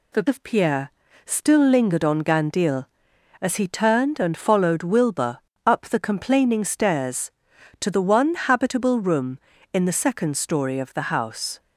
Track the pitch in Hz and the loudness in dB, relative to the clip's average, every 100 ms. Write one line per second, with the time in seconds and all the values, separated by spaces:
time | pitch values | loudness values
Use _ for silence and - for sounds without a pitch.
0 | _ 220 202 254 - 220 170 139 139 _ | _ -2 -2 -4 -4 0 2 0 -6 _
1 | _ _ - - - 302 277 254 226 170 | _ _ -8 -2 4 6 6 4 4 2
2 | 156 156 156 160 151 180 165 135 - _ | 0 0 0 0 0 0 0 -2 -8 _
3 | _ _ _ _ 185 - 185 - 220 226 | _ _ _ _ -6 -4 -6 0 2 2
4 | 277 302 180 160 - 214 175 165 175 226 | 0 -2 -2 -2 2 2 2 0 0 2
5 | 247 175 120 123 _ _ - 240 - 233 | 0 0 -4 -6 _ _ 0 0 0 -4
6 | - 196 - 269 254 220 196 - 214 151 | -2 -6 0 0 2 0 -4 -2 0 0
7 | 127 123 - _ _ _ - _ 214 196 | -2 -6 -10 _ _ _ -20 _ -4 -2
8 | 185 214 294 339 - 247 262 254 254 247 | 2 2 2 -2 0 0 0 0 0 0
9 | 185 151 127 131 _ _ _ 190 180 165 | 0 -2 -2 -8 _ _ _ -2 0 0
10 | 294 - 160 139 - 160 131 131 131 - | -2 -2 -4 -4 -4 -2 -2 -4 -6 -8
11 | 139 151 113 - - - _ | -4 -4 -4 -8 -10 -12 _